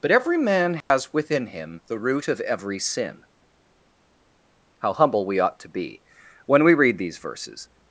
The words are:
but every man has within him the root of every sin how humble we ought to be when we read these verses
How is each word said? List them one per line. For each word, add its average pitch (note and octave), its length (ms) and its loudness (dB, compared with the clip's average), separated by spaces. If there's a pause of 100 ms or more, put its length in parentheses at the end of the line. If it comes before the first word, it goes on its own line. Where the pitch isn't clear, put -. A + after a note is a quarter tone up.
but - 100 0
every B3+ 260 2
man F#3+ 360 2
has C#3 400 -2
within D3+ 340 -2
him E2 380 -12
the A2+ 140 -8
root C3 280 -2
of A#2 140 -2
every G2+ 380 -4
sin - 440 -6 (1600)
how G#2 140 -2
humble G#2+ 340 2
we F#2+ 120 0
ought F#2 200 0
to - 100 -20
be E2 320 -8 (460)
when C#3+ 160 4
we E3+ 100 6
read C3 240 4
these F2 220 -6
verses - 520 -14 (200)